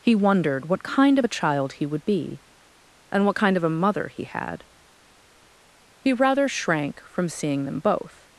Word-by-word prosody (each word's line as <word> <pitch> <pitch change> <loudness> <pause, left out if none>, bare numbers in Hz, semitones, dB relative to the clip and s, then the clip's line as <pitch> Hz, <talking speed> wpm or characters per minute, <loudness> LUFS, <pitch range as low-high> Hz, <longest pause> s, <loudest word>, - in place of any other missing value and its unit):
He 235 -2 +5
wondered 180 -9 +2
what 190 +3 -2
kind 275 0 +4
of 250 - +3
a - - +3
child 140 -5 -1
he 150 - -5
would 150 +1 -6
be, 210 -2 -2 0.7
and 200 0 +3
what 200 - +2
kind 195 -3 +4
of 180 - -1
a 165 - +2
mother 190 +7 0
he - - -10
had. - - -8 1.4
He 270 - +2
rather 270 +2 +3
shrank 155 - -2
from 180 -2 -3
seeing 145 -3 -3
them 135 - -6
both. - - -2
185 Hz, 180 wpm, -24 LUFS, 150-225 Hz, 1.4 s, He